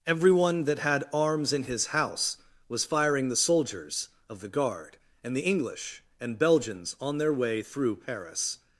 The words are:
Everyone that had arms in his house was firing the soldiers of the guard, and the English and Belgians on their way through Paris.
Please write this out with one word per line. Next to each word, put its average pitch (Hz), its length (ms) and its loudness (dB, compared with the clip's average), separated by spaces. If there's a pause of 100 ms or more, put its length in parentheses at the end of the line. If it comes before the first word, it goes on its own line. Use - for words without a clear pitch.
Everyone 175 560 4
that 147 160 0
had 147 240 2 (100)
arms 151 400 0
in 139 120 -2
his 123 220 -4
house - 500 -2 (300)
was 117 160 -4
firing 147 460 0
the 120 80 -2
soldiers 120 720 0 (220)
of 104 100 -12
the 101 80 -10
guard, 101 480 -2 (300)
and 127 100 -4
the 156 100 -2
English 180 600 -4 (180)
and 120 160 -6
Belgians 113 640 2
on 143 160 -4
their 151 160 0
way 117 300 0
through 120 340 -2
Paris. 90 640 -8 (220)